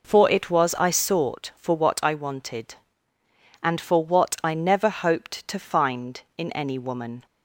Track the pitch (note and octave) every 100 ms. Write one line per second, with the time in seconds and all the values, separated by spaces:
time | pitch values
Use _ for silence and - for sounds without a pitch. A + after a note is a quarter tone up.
0 | - G#3 G3+ - - E3+ E3+ - F3+ E3+
1 | - F#3+ C3 - - _ - D#3+ D#3+ -
2 | D3+ D3+ C#3+ C#3 - A2+ - - _ _
3 | _ _ _ _ _ _ E3 E3 - E3+
4 | D#3+ F3+ - - E3 D#3+ E3+ G3 G#3+ -
5 | F3 E3 - - - G3 - E3+ C3+ B2
6 | B2 B2+ _ - E3+ - C#3+ C3 B2 B2
7 | A#2 A#2+ _ _